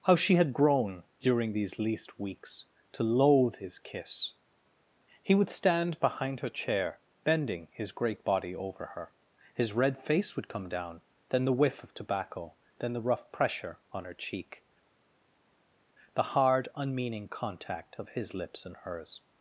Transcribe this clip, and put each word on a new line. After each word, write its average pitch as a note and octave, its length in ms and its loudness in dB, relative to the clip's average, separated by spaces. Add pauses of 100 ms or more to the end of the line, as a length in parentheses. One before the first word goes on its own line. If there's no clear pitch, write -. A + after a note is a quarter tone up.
How F#3 100 8
she F3 200 4
had E3 180 4
grown, A#2+ 500 2 (160)
during A#2 340 4
these G2+ 240 -2
least A2 420 -4
weeks, - 460 -8 (280)
to - 100 -2
loathe B2+ 540 4
his F#2 200 -10
kiss! - 560 -6 (880)
He G3 140 4
would G3+ 140 2
stand E3+ 500 0
behind C3+ 400 0
her B2+ 100 -4
chair, F#2+ 500 -2 (240)
bending B2 480 0
his G#2 200 -6
great A2+ 320 -2
body F#2 320 0
over F#2+ 400 -6
her, E2+ 180 -10 (400)
his A2 200 0
red C3 260 2
face - 360 0
would - 120 -6
come F#2+ 220 -8
down, F2 340 -6 (260)
then C3 160 0
the C3 80 2
whiff B2+ 320 2
of - 80 -20
tobacco, F#2+ 600 -6 (240)
then A#2+ 160 -4
the A#2+ 80 -6
rough A#2+ 280 -2
pressure - 480 -2 (140)
on F#2 140 -8
her F2+ 80 -12
cheek, - 500 -10 (1500)
the - 220 -2
hard, C3 400 4
unmeaning B2 540 -4
contact - 680 -8
of G#2 120 -10
his G#2 240 -6
lips F2+ 320 -8
and F2+ 100 -14
hers. E2+ 460 -10 (180)